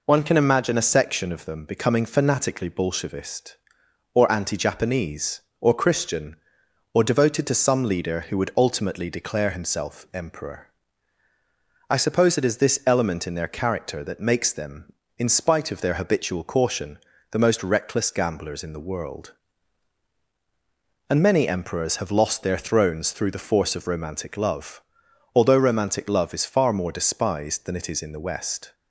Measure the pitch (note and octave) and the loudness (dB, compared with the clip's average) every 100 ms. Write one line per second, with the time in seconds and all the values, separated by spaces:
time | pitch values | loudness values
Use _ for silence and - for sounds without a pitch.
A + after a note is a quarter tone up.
0 | - D3 D3 E3 C#3 C3 B2 A#2 - C3+ | 4 2 4 4 6 2 2 0 4 2
1 | - - F2+ E2 - D#2+ D2+ - B2 A2+ | 2 -2 -4 -6 -8 -10 -8 -2 0 0
2 | A2+ - C#3+ C3+ - - F2 - F#2 - | 2 2 2 2 -2 -4 -6 -2 -2 -2
3 | D#2 C#2+ - - - _ _ _ _ _ | -6 -10 -10 -14 -16 _ _ _ _ _
4 | _ B2 A#2+ G#2+ F#2+ G2+ G#2 F#2 A2+ C3 | _ 4 4 4 -2 -2 -2 0 -2 -2
5 | F2 D2 - - _ _ A#2 A#2 F3 E3 | -4 -6 -8 -8 _ _ 0 4 2 0
6 | - E2 D2+ D#2 _ _ _ _ _ A#2 | -4 -6 -8 -18 _ _ _ _ _ 2
7 | A2 B2+ D3+ - - B2 - C3 A#2+ F2+ | 4 4 4 2 -2 0 2 2 2 0
8 | E2+ E2 - G2 F#2 - B2 - G2 E2+ | -2 -6 -4 -2 0 2 2 0 -4 -4
9 | F2 E2+ - G#2+ G#2 E2+ E2+ E2 D2 - | -8 -8 -4 -2 -2 -2 -6 -4 -6 -10
10 | - F#2 E2 - D2 C#2 - _ _ _ | -12 -12 -10 -12 -12 -12 -20 _ _ _
11 | _ _ _ _ _ _ _ _ _ C3 | _ _ _ _ _ _ _ _ _ 0
12 | D3+ D#3+ F3+ E3+ B2+ A2 C3+ - - B2 | 2 4 4 4 0 2 2 4 2 2
13 | A2 E2+ F2+ E2+ E2 - B2 G#2+ - D2+ | 2 -2 -4 -4 -6 -2 -2 -4 -6 -10
14 | D2 - G#2+ A#2+ - - D2 D2 - _ | -10 -4 0 0 0 -4 -10 -12 -20 _
15 | _ - A#2+ - - D#3+ D3 G2 F#2 F2 | _ -4 0 2 4 2 0 -2 -2 -2
16 | F#2 G#2 - F2 - C3 B2 - D2 D2 | 0 -2 0 -6 -2 0 0 -2 -8 -12
17 | _ _ _ A2 A#2 A2 F#2 G2+ - A#2 | _ _ _ 2 2 2 0 -2 0 -4
18 | - - E2+ D#2 D#2 C#2+ D#2+ D#2 D#2+ F#2 | -2 -2 -4 -4 -10 -10 -10 -10 -8 -6
19 | D2 C#2 - _ _ _ _ _ _ _ | -8 -10 -16 _ _ _ _ _ _ _
20 | _ _ _ _ _ _ _ _ _ _ | _ _ _ _ _ _ _ _ _ _
21 | _ C#3+ G3 F#3 F2+ F2+ E2 F2 D#2+ - | _ 2 4 4 2 -2 -4 -4 -4 -4
22 | F#2 G#2 A2 - F#2+ F2+ - A2+ F#2+ D#2+ | 0 2 4 2 -2 -2 2 2 2 0
23 | D#2+ - G2+ F#2+ - G#2 F#2 F2 F2+ F2 | -6 -2 -4 -4 0 2 2 -2 -4 -4
24 | D#2 D2+ - - G#2 D2+ - - _ _ | -6 -10 -10 -4 -4 -4 -10 -18 _ _
25 | _ _ _ B2 A#2 C3+ C3 A2 G2+ - | _ _ _ 4 6 6 6 2 -2 -4
26 | G2+ G2+ E2+ E2+ - C3+ C3 G2+ F2 E2+ | 0 0 0 -4 -2 0 2 0 -2 -2
27 | - - A2+ D#2+ D2+ - - F2+ - D#2+ | -4 0 -2 -2 -6 -6 -6 -6 -6 -8
28 | D#2 D2+ F2 D2+ - - - _ _ | -8 -8 -6 -6 -8 -10 -12 _ _